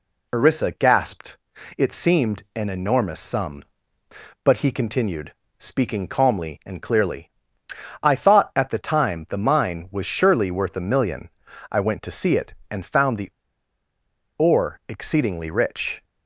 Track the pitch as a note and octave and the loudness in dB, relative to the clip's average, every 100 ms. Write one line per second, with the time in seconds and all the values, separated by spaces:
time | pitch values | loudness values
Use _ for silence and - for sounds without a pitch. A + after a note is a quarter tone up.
0 | _ _ _ A#2+ C#3+ D#3 F#2+ - B2+ A2+ | _ _ _ 2 2 4 -4 2 4 4
1 | F2 - - - _ - - - C3+ - | 2 -12 -18 -20 _ -20 -16 -2 -2 2
2 | E3+ F3 A2+ G#2 - A2+ G#2 F#2 F#2+ B2 | 2 2 2 -4 -8 -6 -4 -4 0 0
3 | G2 D#2 - A2+ E2 D2 - _ _ _ | 0 -6 -6 -4 -4 -8 -18 _ _ _
4 | _ - - _ - B2+ C#3+ - A2+ C3 | _ -20 -20 _ 2 4 0 -2 -2 -2
5 | A2 D#2+ D2+ _ _ _ - - B2 G#2+ | -2 -4 -8 _ _ _ -6 -2 0 -2
6 | F2+ - C3 G2+ D#2+ - - F2+ - A2+ | -4 2 2 2 -6 -8 -12 -12 0 2
7 | F#2+ C#2 - _ _ _ - - - - | 2 -4 -12 _ _ _ -18 -16 -16 -2
8 | D3+ C#3 G3 G#3 - - C3 A2 - D#3 | 0 4 6 6 4 -2 -2 -4 -2 0
9 | A#2+ E2+ - G2+ A2+ D3+ G#2 E2+ E2+ G2 | 0 -2 -6 -2 0 2 0 -4 -8 -6
10 | F2+ - F#3+ D3+ F#2+ F2+ F#2+ F#2 F2+ C3+ | -4 2 4 4 2 0 -2 -4 0 0
11 | G#2 C2 D#2+ _ _ - - G#2+ G2 G2+ | 0 -4 -12 _ _ -20 -4 -2 -2 -4
12 | - - F#3 A#2 - - - G2+ - C#3+ | -6 -2 0 0 -2 -16 -10 -10 -2 0
13 | C#3 G#2+ G2 _ _ _ _ _ _ _ | 0 -2 -8 _ _ _ _ _ _ _
14 | _ _ _ - E3 C3 D#2+ - - A2 | _ _ _ -2 2 2 0 -8 -14 -8
15 | - D#3 A#2 E2+ D#2+ F#2+ A#2+ - - - | -2 0 0 -2 -4 -2 -2 -2 -8 -8
16 | _ _ | _ _